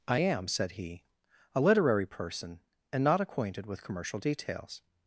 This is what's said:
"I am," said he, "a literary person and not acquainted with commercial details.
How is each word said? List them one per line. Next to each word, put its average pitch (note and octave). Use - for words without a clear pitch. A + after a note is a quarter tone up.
"I B2+
am," C3+
said F#2+
he, F2
"a C3
literary C#3+
person F2
and C3
not D#3+
acquainted G2+
with G2+
commercial F#2+
details. -